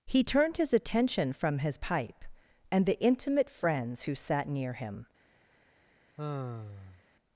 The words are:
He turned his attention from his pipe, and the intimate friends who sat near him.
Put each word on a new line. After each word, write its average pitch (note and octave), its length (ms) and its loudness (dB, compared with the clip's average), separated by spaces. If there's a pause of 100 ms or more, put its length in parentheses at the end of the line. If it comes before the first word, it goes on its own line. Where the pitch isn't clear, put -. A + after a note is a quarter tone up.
He C4 180 4
turned D4+ 340 2
his D#4+ 160 2
attention A3 600 2
from D3 260 0
his C#3+ 180 -2
pipe, - 480 -4 (480)
and F#3+ 140 4
the G3 160 2
intimate C4+ 480 2
friends B2+ 540 -2
who C#3+ 120 -2
sat C#3+ 320 -2
near C3+ 260 -4
him. G#2+ 340 -8 (2250)